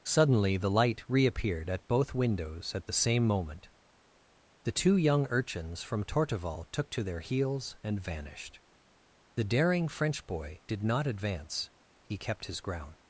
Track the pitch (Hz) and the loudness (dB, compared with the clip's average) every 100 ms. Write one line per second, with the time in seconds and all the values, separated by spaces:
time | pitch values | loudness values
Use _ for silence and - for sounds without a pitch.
0 | - - 156 117 98 95 98 104 120 110 | 2 4 6 6 6 2 4 4 4 0
1 | - 131 127 - 110 82 80 92 - 120 | 0 4 4 2 -2 -2 -2 -6 0 0
2 | 139 127 123 95 78 80 - 98 - - | 2 0 0 0 -4 -8 -6 -8 -4 0
3 | 117 120 117 101 78 76 - _ _ _ | 2 4 4 2 -2 -10 -16 _ _ _
4 | _ _ _ _ _ _ - - 180 196 | _ _ _ _ _ _ -6 2 4 4
5 | 151 147 135 123 131 - 82 85 - 107 | 4 4 2 0 -2 -6 -6 -10 -4 -4
6 | 104 151 151 104 85 78 85 - 147 - | 0 0 0 -2 -4 -6 -6 -6 -4 -4
7 | 95 82 - 131 135 135 - - 110 104 | -4 -6 -2 0 0 -2 -8 -10 -4 -4
8 | 92 78 73 - - - _ _ _ _ | -4 -8 -8 -12 -16 -18 _ _ _ _
9 | _ _ _ - 104 117 170 175 165 - | _ _ _ -4 0 2 4 2 0 0
10 | 156 147 - 85 78 90 - 107 107 123 | -2 -2 -6 -6 -6 -12 -6 -2 0 0
11 | 147 101 104 87 78 - - _ _ _ | 0 -2 -4 -4 -6 -8 -8 _ _ _
12 | _ 101 - 110 - 85 - 85 78 78 | _ -6 -4 -6 -8 -8 -6 -6 -8 -14